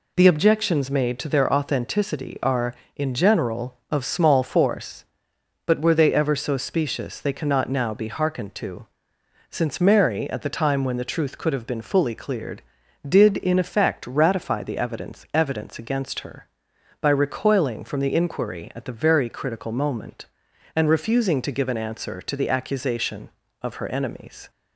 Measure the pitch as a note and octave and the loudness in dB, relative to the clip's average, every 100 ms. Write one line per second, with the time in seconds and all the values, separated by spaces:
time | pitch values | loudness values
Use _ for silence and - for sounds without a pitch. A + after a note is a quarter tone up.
0 | _ - F3+ D#3 G3+ G#3+ - D#3 C3 C#3 | _ 6 6 6 4 4 0 0 0 0
1 | B2 B2 C#3+ C#3+ C3+ C#3 C#3 C3+ B2 G#3 | 0 -2 0 2 2 0 0 -2 0 -2
2 | G3+ C3 G#2 - C3+ B2 A#2+ - _ - | -2 -4 -6 -4 -2 0 -2 -6 _ -6
3 | C#3 B2 F3+ G#3 A#2+ A2+ B2 _ _ D3 | -4 2 2 4 0 -4 -6 _ _ -4
4 | - - D#3+ C3+ C3 F3 C3 A2 - - | -2 2 4 4 4 2 2 0 -10 -18
5 | _ _ _ _ _ _ - D3+ E3 D#3+ | _ _ _ _ _ _ -2 2 4 4
6 | D#3 D3 D3 C#3+ - C3+ - F3 D3+ - | 4 4 2 -2 -2 -4 -2 -4 -4 -6
7 | F#2+ - C#3+ C3+ D3 C#3 - C3+ A#2 G#2+ | -8 -4 -4 -2 0 0 0 -2 -2 -4
8 | A2 - D#3 D3+ G2+ - G#2+ F#2 - _ | -6 -2 -4 -2 -10 -8 -8 -8 -14 _
9 | _ _ _ _ _ - D#3+ - F#3 G#3+ | _ _ _ _ _ -4 -4 2 4 6
10 | C#3+ G2+ C3+ B2 C#3+ - D3+ C#3+ C3 B2 | 4 0 -4 -4 -6 0 0 2 0 -2
11 | B2 - C#3+ - D#3+ C#3 A2+ A2+ - G3 | -4 -4 -4 -2 -4 -4 -4 -6 0 0
12 | C3 A2+ - A#2+ G2+ G2 _ _ _ _ | 2 -4 -6 -6 -6 -12 _ _ _ _
13 | C#3 F#3+ G#3 G3 F#3 F3+ F3 G#3+ D#3+ - | 4 6 6 6 2 2 2 2 0 0
14 | - C3+ D#3+ F#3 - G#2+ G#2+ G#2 A#2+ A2+ | -4 2 4 2 -2 -4 -4 -4 -4 -4
15 | G2 - - D3+ D3 A#2 - - A#2 C3+ | -8 -12 -4 -2 0 -4 -8 -14 -6 -4
16 | C3+ - - - - _ _ _ _ _ | -4 -10 -12 -16 -20 _ _ _ _ _
17 | D3 C#3 C#3 - G#3+ G#3+ C#3 G#2+ A2 C#3 | 2 2 0 2 2 4 2 -4 -6 -2
18 | C#3 E3 F3 - G#2+ F2+ F#2 A#2+ - A2+ | 0 0 0 -4 -6 -8 -10 -10 -10 0
19 | D#3+ D#3+ A#2+ - C3 A2+ A#2 A#2 D3 A#2+ | 2 2 0 -4 -6 -6 -4 -2 -2 -4
20 | - - - _ _ _ _ D#3+ D#3 D#3 | -10 -16 -20 _ _ _ _ 0 4 2
21 | - A#3+ G#3 C#3 C#3 B2+ B2+ A#2 A2 A2 | 2 2 2 0 0 -2 -2 -2 -4 -6
22 | - F#2+ - B2+ B2+ B2+ - C3+ C3+ A#2 | -8 -8 -6 -4 -2 -2 -2 -4 -2 -2
23 | - G#2+ A2+ _ _ _ A#2+ - - C3+ | -4 -6 -14 _ _ _ -10 -6 -4 -2
24 | C3 - - - - _ _ | -4 -6 -16 -18 -20 _ _